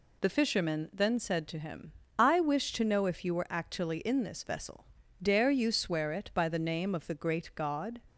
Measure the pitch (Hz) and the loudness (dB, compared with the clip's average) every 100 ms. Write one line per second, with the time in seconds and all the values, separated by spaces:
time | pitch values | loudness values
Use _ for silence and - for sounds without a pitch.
0 | _ - 196 - 294 208 165 156 156 196 | _ -4 0 2 2 2 0 -2 -6 0
1 | 208 240 - 175 156 156 151 80 - - | 2 2 0 -2 -2 -8 -8 -10 -14 -20
2 | - - 247 349 311 285 - - 220 202 | -8 4 6 6 4 2 0 0 2 2
3 | 196 170 180 170 - 175 - - 165 160 | 2 -2 -2 -2 -2 -6 -6 -4 -2 -2
4 | - 269 190 180 - - - - - - | 0 0 0 -6 -6 -6 -6 -16 -20 -20
5 | - - 185 202 254 277 226 208 - 165 | -20 -4 2 4 4 2 2 0 0 -2
6 | 151 170 - - 165 165 165 165 190 175 | -2 -4 -4 0 0 0 0 0 -2 -2
7 | - 156 165 165 - - 147 147 196 240 | -4 -4 -2 -2 -4 -6 -4 -4 -6 -10
8 | - | -16